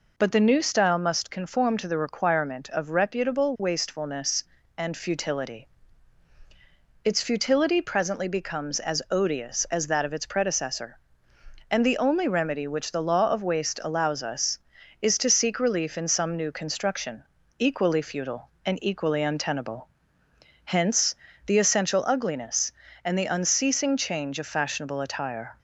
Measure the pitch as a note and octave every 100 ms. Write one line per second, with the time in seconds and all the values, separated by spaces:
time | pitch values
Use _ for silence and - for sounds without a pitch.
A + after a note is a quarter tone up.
0 | _ _ G3+ G#3+ G#3+ C#4 - A#3 F#3+ F3
1 | F3 E3 - - F#3 B3+ B3 A3+ F3 D#3+
2 | D3+ - F3+ D#3+ D3 C3 C#3 D3+ D3+ E3
3 | G3+ A#3+ B3 C4 C#4+ B3 F#3+ E3 - -
4 | D3+ C#3 C#3 - - _ _ - E3 D#3+
5 | - D#3+ D#3 C#3 B2+ A2+ - _ - -
6 | - _ _ - - - - _ _ _
7 | G#3+ G#3 - A3+ - C4+ D#4 F4 E4+ G3+
8 | F3+ A3+ F#3 F#3+ - D#3+ D3 C#3+ - D#3
9 | - F#3+ G3 C#3 A#2+ - G3+ E3+ D3+ D#3
10 | D3 D#3 - G3 G3 - C3 - A#2 -
11 | _ _ _ _ - - - A3 A#3+ B3
12 | C4 E4 F4+ F3+ D#3+ D3 C#3+ D3 - E3
13 | D#3+ F3 G#3+ A3 F#3 D#3+ D#3 - D#3+ E3
14 | D#3 D3 A#2+ A#2+ - - _ - - -
15 | G#3+ - B3+ - A#3 A3 B3 F#3 D#3+ -
16 | E3 F3+ E3 E3 D#3 - D#3+ - G3 G3
17 | - A2 _ _ _ _ C#4 C#4 F3+ D#3+
18 | D3+ D3 C3 B2 - _ - F#3 G3+ F#3+
19 | D#3+ D3+ D3 D3+ - C#3+ A2+ A2+ - _
20 | _ _ _ _ - _ - F3+ F3 A3
21 | - - - - - G3+ G3+ G#3+ F#3 F#3+
22 | - C4 A3 C#3 A2+ - - _ - -
23 | F3 F#3 F#3+ F3+ F3 - C4+ C4 C#4 C#4
24 | - E3 C#3+ C#3 D3+ D#3 C#3+ - C#3+ C#3
25 | C#3 - C3+ A#2 A#2 -